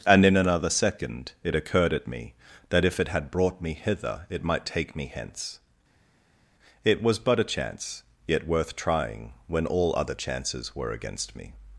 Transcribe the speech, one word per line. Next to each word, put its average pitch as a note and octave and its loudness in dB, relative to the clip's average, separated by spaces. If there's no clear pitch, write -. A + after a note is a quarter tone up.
And F#2+ 10
in F#2+ 8
another F2+ 4
second C2 -2
it D#2+ -2
occurred E2 2
at D2 -4
me A#1 -10
that F2 4
if F2 0
it F2 0
had D2+ -4
brought F2+ 0
me E2 -4
hither D2+ -4
it E2+ -6
might E2+ -2
take - -4
me C#2 -8
hence. - -12
It G#2 4
was A2+ 2
but A#2+ 2
a G#2+ 2
chance, - -6
yet D2+ 0
worth E2 -2
trying A1+ -4
when E2 0
all F2 0
other - -2
chances B1+ -8
were A#1+ -6
against A1 -10
me. G1+ -14